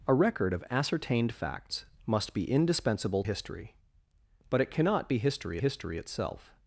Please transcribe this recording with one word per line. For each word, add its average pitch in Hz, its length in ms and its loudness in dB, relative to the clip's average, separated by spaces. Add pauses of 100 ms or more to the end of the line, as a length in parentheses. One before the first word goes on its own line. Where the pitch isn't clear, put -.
A 139 60 6
record 127 400 2
of 87 160 -4
ascertained 120 640 0
facts - 520 -8 (220)
must 110 280 0
be - 160 -2
indispensable 117 760 2
history 95 520 -6 (800)
but 127 80 4
it 127 80 0
cannot 180 400 0
be 127 80 2
history 101 400 -2
history 85 400 -2
itself. - 560 -8 (140)